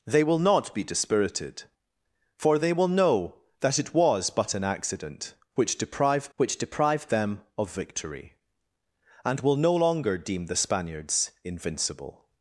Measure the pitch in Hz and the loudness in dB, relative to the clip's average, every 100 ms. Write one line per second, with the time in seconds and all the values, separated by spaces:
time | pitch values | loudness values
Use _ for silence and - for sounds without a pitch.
0 | - 147 156 165 185 185 - 110 - 85 | 4 2 4 4 4 4 2 -6 -4 -4
1 | - 107 98 - 71 - - _ _ _ | 0 2 2 -2 -8 -12 -20 _ _ _
2 | _ _ _ _ 156 151 165 175 180 185 | _ _ _ _ 2 2 2 0 2 4
3 | 185 113 85 - _ _ 131 139 - 160 | 4 2 0 -10 _ _ 0 0 0 2
4 | 165 104 92 - 101 101 98 95 - 95 | 4 2 0 -2 -2 -2 -2 -2 -6 -8
5 | 78 71 - _ _ - 113 - 131 - | -10 -12 -16 _ _ -2 -2 -2 -6 0
6 | 139 143 - - 127 - 117 - 151 151 | 2 2 -4 -2 -2 -2 -6 0 0 0
7 | - 110 107 104 _ - 98 98 82 - | 0 0 0 -6 _ -6 -6 -6 -8 -8
8 | 80 69 - _ _ _ _ _ _ _ | -10 -12 -14 _ _ _ _ _ _ _
9 | _ - 123 131 135 139 160 175 165 165 | _ -8 -4 0 2 4 2 4 2 2
10 | 110 92 87 92 85 92 - 98 85 80 | -2 -2 -4 -6 -2 -4 0 -2 -2 -10
11 | 78 - - _ 90 87 82 78 - 76 | -6 -4 -4 _ -10 -6 -6 -4 -6 -6
12 | 67 - _ _ | -14 -16 _ _